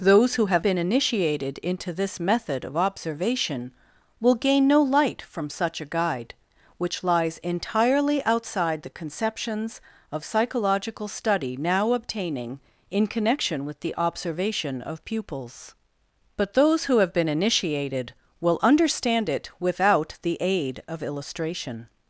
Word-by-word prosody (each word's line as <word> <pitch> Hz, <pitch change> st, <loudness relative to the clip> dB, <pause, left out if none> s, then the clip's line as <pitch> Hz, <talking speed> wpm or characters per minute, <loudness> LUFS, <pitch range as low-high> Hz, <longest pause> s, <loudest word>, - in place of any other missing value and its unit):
Those 200 Hz, +6 st, +7 dB
who 220 Hz, -3 st, +2 dB
have 175 Hz, -1 st, +2 dB
been 190 Hz, +1 st, +2 dB
initiated 175 Hz, -, +1 dB
into 180 Hz, 0 st, -4 dB
this 195 Hz, +1 st, -3 dB
method 170 Hz, -, 0 dB
of -, -, -9 dB
observation 165 Hz, -, -1 dB, 0.5 s
will 245 Hz, +2 st, +6 dB
gain 275 Hz, +2 st, +4 dB
no 295 Hz, +1 st, +7 dB
light 285 Hz, -1 st, +2 dB
from 160 Hz, -4 st, -8 dB
such 165 Hz, +3 st, -3 dB
a 155 Hz, -, -9 dB
guide, 165 Hz, -8 st, -2 dB, 0.4 s
which 175 Hz, 0 st, -3 dB
lies 170 Hz, -2 st, +1 dB
entirely 250 Hz, +11 st, +1 dB
outside 185 Hz, -9 st, 0 dB
the -, -, -13 dB
conceptions 220 Hz, +6 st, -4 dB, 0.3 s
of 150 Hz, 0 st, -6 dB
psychological 220 Hz, -2 st, 0 dB
study 195 Hz, -, -1 dB
now 190 Hz, -, +2 dB
obtaining 160 Hz, -, -5 dB, 0.3 s
in 205 Hz, +3 st, +2 dB
connection 215 Hz, -, 0 dB
with 150 Hz, 0 st, -9 dB
the 165 Hz, -, -5 dB
observation 170 Hz, -, -2 dB
of 160 Hz, +3 st, -9 dB
pupils. 145 Hz, -, -8 dB, 0.6 s
But 200 Hz, -1 st, -1 dB
those 310 Hz, +6 st, +5 dB
who 255 Hz, -4 st, +4 dB
have 190 Hz, -3 st, +3 dB
been 170 Hz, -3 st, +2 dB
initiated 150 Hz, -, 0 dB, 0.3 s
will 170 Hz, -1 st, +2 dB
understand 275 Hz, -8 st, +4 dB
it -, -, -3 dB
without 180 Hz, -2 st, +2 dB
the 170 Hz, -1 st, -2 dB
aid 175 Hz, -8 st, -1 dB
of 165 Hz, -1 st, -9 dB
illustration. 145 Hz, -5 st, -6 dB
180 Hz, 135 wpm, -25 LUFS, 155-225 Hz, 0.6 s, Those